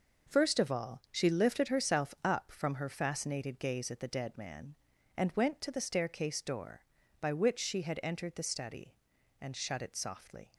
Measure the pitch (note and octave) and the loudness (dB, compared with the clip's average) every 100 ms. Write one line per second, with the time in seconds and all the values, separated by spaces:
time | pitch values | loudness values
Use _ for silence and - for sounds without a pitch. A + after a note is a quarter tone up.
0 | _ _ - C#4 D4+ - D3+ B2 A#2 A#2+ | _ _ 2 4 6 4 2 0 -2 -10
1 | _ - F3 E3+ A#3 - C4+ C4 - D#3 | _ 2 4 6 4 4 2 2 4 2
2 | C#3+ - F#3+ F3+ - - D3 C3+ C#3+ - | 2 0 2 2 -2 -4 -2 0 -4 -2
3 | C#3+ D3 D3+ C#3+ C3+ B2 C3+ B2+ A#2+ B2 | -2 0 -2 -2 -4 -4 -2 -2 -4 -6
4 | B2 C3+ A#2 A2 G2 D2+ C#3 D3 _ _ | -4 -2 -4 -6 -10 -10 -14 -16 _ _
5 | _ - F#3 - C4 D4+ - C4 - F3+ | _ 0 0 4 2 0 -6 -4 0 0
6 | E3+ - D#3 - - B2 E2 - _ _ | 0 -2 -4 -2 -4 -6 -6 -14 _ _
7 | _ _ D#3 D3 A3+ A3+ - F#3+ D#3+ D#3+ | _ _ -2 4 2 2 -2 -2 -2 -2
8 | D#3+ E3+ F3 - D#3+ - A#2+ - - _ | -2 -2 -6 -6 -6 -4 -8 -10 -16 _
9 | _ _ _ _ C#3 C3 - C3 B2 - | _ _ _ _ -10 -6 -4 -4 -4 -6
10 | - F#2+ - A2+ G#2 | -6 -8 -14 -16 -16